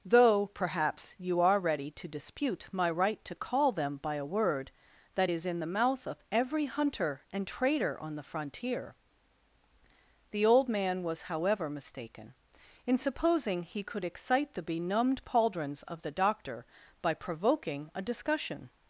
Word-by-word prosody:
Though, 215 Hz, -1 st, +8 dB
perhaps, 180 Hz, -5 st, -2 dB
you 180 Hz, -1 st, 0 dB
are 190 Hz, +3 st, +7 dB
ready 150 Hz, -5 st, -1 dB
to 165 Hz, -, -9 dB
dispute 175 Hz, -, -5 dB
my 180 Hz, -3 st, +2 dB
right 185 Hz, +5 st, +1 dB
to 175 Hz, -, -8 dB
call 270 Hz, +7 st, +2 dB
them 145 Hz, -, -3 dB
by 150 Hz, +1 st, -3 dB
a 145 Hz, -1 st, -4 dB
word, 150 Hz, -7 st, 0 dB, 0.4 s
that 185 Hz, -2 st, +2 dB
is 170 Hz, 0 st, -2 dB
in 175 Hz, -1 st, -2 dB
the 165 Hz, -, -3 dB
mouth 245 Hz, +9 st, +1 dB
of -, -, -8 dB
every 260 Hz, +7 st, +1 dB
hunter 265 Hz, -, -1 dB
and 195 Hz, 0 st, -3 dB
trader 265 Hz, +8 st, +1 dB
on 155 Hz, -1 st, -7 dB
the 150 Hz, -, -8 dB
frontier!" 160 Hz, -, -5 dB, 1.3 s
The 210 Hz, 0 st, +1 dB
old 250 Hz, +4 st, +7 dB
man 190 Hz, -4 st, 0 dB
was 165 Hz, -2 st, -4 dB
however 175 Hz, +1 st, 0 dB
mistaken, 130 Hz, -5 st, -11 dB, 0.5 s
in 255 Hz, 0 st, +3 dB
supposing 275 Hz, -, +1 dB
he 180 Hz, +5 st, -6 dB
could 200 Hz, -1 st, -6 dB
excite 255 Hz, -, 0 dB
the 185 Hz, -, -5 dB
benumbed 195 Hz, +11 st, 0 dB
pauldrons 170 Hz, -, +1 dB
of 170 Hz, -1 st, -10 dB
the 155 Hz, -, -5 dB
Doctor, 195 Hz, +7 st, 0 dB, 0.3 s
by 165 Hz, -3 st, +2 dB
provoking 165 Hz, -, -1 dB
a 190 Hz, -, -5 dB
discussion. 295 Hz, +8 st, -2 dB
185 Hz, 155 wpm, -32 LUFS, 160-240 Hz, 1.3 s, Though